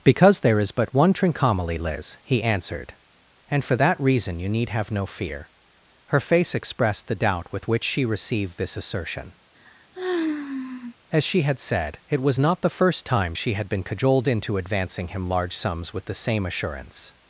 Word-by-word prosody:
"Because 185 +8 +8
there 110 -5 +4
is 105 -1 0
but 120 +1 -2
one 160 +8 +7
Trincomalee 110 - +1
Liz," 80 -2 -5
he 125 -4 +1
answered; 105 -6 -2 0.6
"and 145 -2 +1
for 130 - +1
that 180 +9 +3
reason 125 -11 +1
you 95 +3 -5
need 115 +2 -1
have 105 0 -3
no 100 -3 -2
fear." - - -8 0.6
Her 145 - +3
face 170 +5 +3
expressed - - -1
the - - -3
doubt 90 -4 -1
with 100 - -8
which 115 0 +1
she 140 - +1
received 105 -4 -2
this - - -1
assertion. - - -4 1.8
As 155 -3 +4
she 185 +5 +4
had 140 -2 0
said, - - -2
it 145 -3 0
was 135 -2 +2
not 160 +6 +3
the 180 - 0
first 185 -3 +2
time 95 -10 0
she 110 +6 -2
had 105 +1 -4
been 100 -4 -2
cajoled 130 +6 +2
into 110 -4 0
advancing 95 -1 -3
him 95 -2 -6
large 90 0 -1
sums 85 -6 -2
with - - -7
the - - -7
same 105 -5 +1
assurance. - - -5
110 Hz, 180 wpm, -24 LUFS, 95-135 Hz, 1.8 s, Because